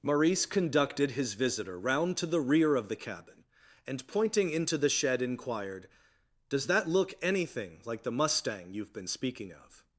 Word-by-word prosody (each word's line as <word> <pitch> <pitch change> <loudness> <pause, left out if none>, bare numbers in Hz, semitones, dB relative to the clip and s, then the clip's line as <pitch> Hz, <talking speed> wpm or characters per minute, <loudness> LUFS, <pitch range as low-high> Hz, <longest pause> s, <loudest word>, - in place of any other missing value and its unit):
Maurice 155 +5 +4
conducted 145 -6 +2
his 130 -4 -2
visitor 100 -5 -2
round 155 - +1
to - - 0
the 170 -1 +1
rear 150 +2 +4
of 105 - -2
the - - -3
cabin; - - -12 0.4
and, 130 -1 -7
pointing 210 -3 +2
into 160 0 0
the 145 0 +3
shed, 130 -2 +2
inquired 110 -7 -5 0.6
"Does 135 -1 -1
that 175 -1 +3
look 185 +2 +2
anything 165 - -2
like 115 -1 -7
the - - -3
mustang 125 - 0
you've 105 0 -9
been 90 - -11
speaking 100 -2 -5
of?" - - -24
140 Hz, 170 wpm, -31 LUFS, 115-165 Hz, 0.6 s, Maurice